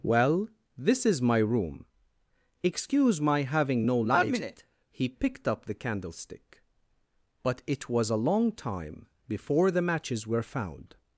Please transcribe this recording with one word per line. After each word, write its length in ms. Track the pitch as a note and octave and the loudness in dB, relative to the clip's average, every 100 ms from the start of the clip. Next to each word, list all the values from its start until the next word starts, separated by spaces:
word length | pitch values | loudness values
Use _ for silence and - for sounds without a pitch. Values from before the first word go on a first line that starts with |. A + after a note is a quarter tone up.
Well, 460 | - A2+ C3 E3+ A3 _ _ - | 2 2 4 2 -4 _ _ -2
this 280 | C#3+ C4 | 0 2
is 160 | A#3 D#3 | 2 2
my 180 | B2 A#2 | 4 4
room. 460 | A2 A#2+ E2 C#2 - _ _ _ _ _ _ _ | 2 0 -2 -8 -18 _ _ _ _ _ _ _
Excuse 560 | F3+ - - C#4 C4 E3 | -4 -4 -2 2 2 2
my 240 | D3 C#3+ | 0 0
having 440 | C3 D#3 C#3 B2 | 0 0 0 2
no 120 | A2+ B2 | 2 2
light... 280 | G#2+ B2+ | 4 2
One 60 | - | 2
minute!" 320 | A#3+ A#2 - _ _ _ | -2 -4 -12 _ _ _
He 160 | - B2+ | -6 -6
picked 400 | - C4+ C4 C3 | -2 -6 -2 -4
up 180 | G#2+ | -4
the 80 | - | -6
candlestick 760 | G#2 B2 G2+ E2+ - - - _ - _ _ _ _ _ _ _ _ | -6 -4 -4 -6 -12 -16 -18 _ -20 _ _ _ _ _ _ _ _
but 180 | B2+ B2 - | -6 -4 -4
it 220 | C#3 - | -6 0
was 200 | A#2+ A2 | 0 2
a 60 | |
long 360 | A2 B2+ G#3 A#3 | 0 2 2 0
time 560 | G#3+ B2 F#2+ D#2 - - _ - | -2 -6 -6 -8 -12 -18 _ -8
before 440 | G#2+ - D3 F#3+ | -8 0 2 4
the 100 | F3 | 2
matches 460 | F3 E3 - A#2 G#2+ | 0 -2 -4 -6 -2
were 160 | A#2 | -4
found. 520 | - C3+ F#2+ C2+ C2+ - _ | -2 -6 -8 -10 -18 -20 _